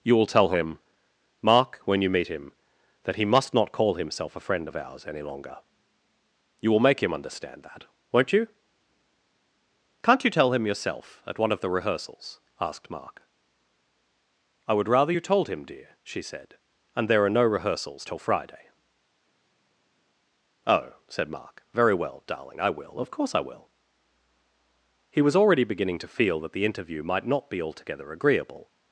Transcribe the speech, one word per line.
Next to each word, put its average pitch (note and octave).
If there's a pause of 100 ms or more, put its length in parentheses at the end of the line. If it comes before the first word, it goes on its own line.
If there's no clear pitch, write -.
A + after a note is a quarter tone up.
You A#2
will A2
tell G2+
him, D#2+ (600)
Mark, A#2+
when G2
you F#2+
meet F2+
him C#2+ (520)
that -
he G#2
must B2
not A2
call G#2
himself D#2+
a -
friend E2+
of D2+
ours C2+
any D2+
longer. C#2 (1000)
You A2
will G#2+
make C3+
him F2
understand C#2
that, - (260)
won't B2+
you?' A3 (1500)
'Can't C4
you A#3+
tell C3+
him A#2
yourself F#2
at -
one A2
of G#2
the F#2
rehearsals?' F2+ (180)
asked E2
Mark. C#2 (1500)
'I A2
would G2+
rather C#3
you F3
told F#3+
him, D#2
dear,' C2+
she -
said, - (400)
'and A2+
there G#2+
are G2+
no A#2+
rehearsals F2
till -
Friday.' - (1900)
'Oh,' C#2 (140)
said D2+
Mark, -
'very A2+
well, C#2
darling, C2+
I G2+
will D2
of E3
course -
I D#2+
will!' B1+ (1400)
He D#3
was C#3+
already F#3
beginning F#2
to -
feel F2+
that D#2+
the G2
interview E2+
might F#2
not C3
be F#2
altogether D2+
agreeable. E2 (200)